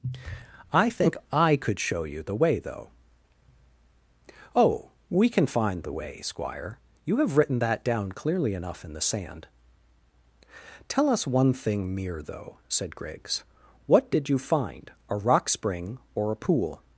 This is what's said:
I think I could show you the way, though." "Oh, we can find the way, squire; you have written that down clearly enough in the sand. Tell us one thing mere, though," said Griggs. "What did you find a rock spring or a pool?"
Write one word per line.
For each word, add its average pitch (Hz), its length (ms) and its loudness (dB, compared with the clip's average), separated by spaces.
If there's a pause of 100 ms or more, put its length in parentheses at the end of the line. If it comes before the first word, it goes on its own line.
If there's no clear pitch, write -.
(720)
I 196 160 4
think 170 260 2 (160)
I 156 260 4
could 107 220 -2
show 85 240 -2
you 76 200 -8
the 98 120 -4
way, 131 240 2
though." - 320 -10 (1600)
"Oh, 175 360 4 (180)
we 214 200 4
can 175 180 4
find 101 360 0
the 73 100 -8
way, 76 300 -8
squire; 71 580 -8 (260)
you 196 120 2
have 233 200 2
written 143 220 2
that 113 240 0
down 107 280 0
clearly 151 420 -2
enough 87 320 -8
in 78 80 -10
the 78 80 -8
sand. 82 460 -6 (1400)
Tell 294 220 2
us - 180 0
one 131 260 4
thing 101 420 -2
mere, 92 260 -6
though," - 360 -12 (100)
said - 280 -4
Griggs. - 480 -10 (420)
"What 175 260 6
did 147 180 0
you 139 80 4
find 123 540 -2 (180)
a 104 80 -2
rock 117 320 2
spring 95 500 -4 (160)
or 107 160 0
a 110 40 -2
pool?" 95 460 0 (160)